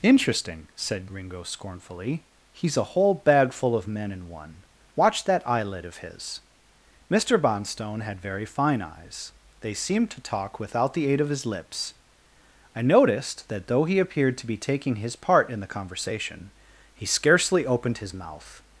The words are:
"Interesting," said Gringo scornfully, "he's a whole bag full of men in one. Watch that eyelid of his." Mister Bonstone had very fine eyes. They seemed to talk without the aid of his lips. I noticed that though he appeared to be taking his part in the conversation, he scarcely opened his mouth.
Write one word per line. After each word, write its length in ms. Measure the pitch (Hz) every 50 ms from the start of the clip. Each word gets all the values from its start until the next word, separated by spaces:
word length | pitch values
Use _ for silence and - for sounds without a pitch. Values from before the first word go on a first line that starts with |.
| -
"Interesting," 640 | 220 269 269 - - 113 - - 90 82 80 80 - _
said 300 | - - - 110 95 92
Gringo 380 | 92 98 98 92 92 90 90 85
scornfully, 800 | - - - - 98 90 87 - - 90 87 92 117 156 165 - _ _ _ _ _
"he's 240 | _ - - 165 -
a 200 | 127 101 - -
whole 180 | 180 196 202 196
bag 400 | 147 - 151 147 139 135 123 -
full 220 | - - 123 117
of 120 | 110 98
men 240 | 107 107 104 104 101
in 160 | 95 92 90
one. 360 | 85 85 78 76 80 80 90 - _ _ _ _ _ _
Watch 300 | - 175 214 208 - -
that 220 | - 190 175 -
eyelid 380 | 123 120 117 107 101 98 90 80
of 120 | 87 -
his." 440 | - - 85 85 - - - - - _ _ _ _ _ _ _ _ _ _ _ _ _
Mister 300 | _ 180 214 - - 254
Bonstone 640 | 190 143 120 107 101 104 - - - 113 107 107 110
had 180 | 107 107 101 92
very 260 | 92 101 95 98 107
fine 360 | 107 - - 139 151 143 113
eyes. 520 | 90 78 76 78 87 - - - - - _ - _ - _ _
They 160 | - 107 104
seemed 340 | - - - 185 220 - 208
to 100 | - -
talk 380 | - - - 101 98 98 - -
without 360 | 107 98 - 120 123 139 -
the 100 | 170 151
aid 160 | 139 139 139
of 80 | 151 147
his 160 | 147 135 -
lips. 480 | 120 101 87 78 _ - - - - - _ _ _ _ _ _ _ _ _ _ _ _ _ _ _ _
I 60 | 117
noticed 680 | 117 127 180 254 277 139 104 104 - - - - - -
that 180 | 110 98 90
though 160 | - 120 131 156
he 160 | 165 196 190
appeared 400 | 180 185 - 151 139 131 131 -
to 80 | -
be 100 | 117 113
taking 380 | 101 - - 139 139 - 139 120
his 200 | 101 104 117 -
part 360 | - - - 185 156 117 -
in 80 | 123 104
the 80 | 98
conversation, 840 | - - 104 95 90 92 - - 98 90 - - - - 85 90 101 - - - - - - - _ _
he 100 | - 107
scarcely 640 | - - - - 147 170 175 - - 190 175 139
opened 320 | 131 123 120 - 123 117 -
his 140 | 104 92 90
mouth. 500 | 95 87 82 78 73 - - - - - _ _ _